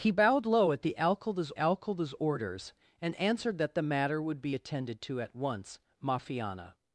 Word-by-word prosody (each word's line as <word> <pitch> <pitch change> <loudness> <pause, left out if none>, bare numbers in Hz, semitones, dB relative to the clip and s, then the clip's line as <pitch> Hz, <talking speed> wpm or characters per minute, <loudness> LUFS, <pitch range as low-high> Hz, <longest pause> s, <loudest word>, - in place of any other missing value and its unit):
He 220 - +5
bowed 220 +5 +6
low 225 -6 +6
at 140 - -2
the 165 - -1
alcalde's 180 0 +1
alcalde's 170 -1 0
orders 110 -12 -2 0.3
and 170 +1 -3
answered 220 +2 +1
that 150 -2 -1
the 170 - +2
matter 150 0 +1
would 155 -3 -4
be 140 -1 -2
attended 130 -4 -5
to 130 -3 -5
at 115 -1 -6
once, 125 -6 -5 0.2
mafiana. 115 -9 -4
150 Hz, 175 wpm, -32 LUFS, 130-185 Hz, 0.3 s, bowed